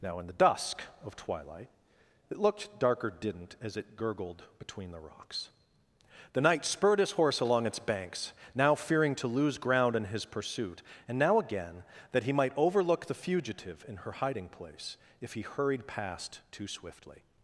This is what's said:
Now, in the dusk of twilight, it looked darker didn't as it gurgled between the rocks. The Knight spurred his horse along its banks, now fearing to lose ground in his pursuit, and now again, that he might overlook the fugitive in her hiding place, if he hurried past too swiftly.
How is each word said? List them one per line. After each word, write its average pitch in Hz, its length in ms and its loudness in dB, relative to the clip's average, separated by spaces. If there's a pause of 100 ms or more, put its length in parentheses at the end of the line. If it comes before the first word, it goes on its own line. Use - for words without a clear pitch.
Now, 90 180 -4
in 87 80 -8
the 87 60 -10
dusk - 480 4 (220)
of - 120 -10
twilight, 80 540 -8 (600)
it - 80 -6
looked - 420 0
darker 123 320 2
didn't 90 500 -6
as 110 160 -6
it 107 180 -10
gurgled 101 480 -4 (140)
between 92 340 -12
the 85 80 -12
rocks. - 500 -12 (840)
The 127 80 2
Knight 160 220 6
spurred 202 360 4
his 196 120 2
horse 151 300 4
along 117 240 4
its 107 140 -2
banks, 95 520 -4 (240)
now 143 180 6
fearing 151 420 2
to 131 120 -4
lose 135 300 2
ground 127 380 4
in 110 100 0
his 101 180 -4
pursuit, 101 580 -6 (260)
and 123 120 -2
now 185 200 6
again, 92 440 -4 (300)
that 127 100 4
he 123 80 0
might 139 240 4
overlook 175 500 4
the - 80 -6
fugitive 117 720 -4
in 101 100 -10
her 90 160 -8
hiding 135 340 -2
place, 78 500 -14 (240)
if 123 120 -12
he 110 80 -4
hurried 135 460 -2
past - 540 -8 (100)
too 101 160 -10
swiftly. - 560 -14 (200)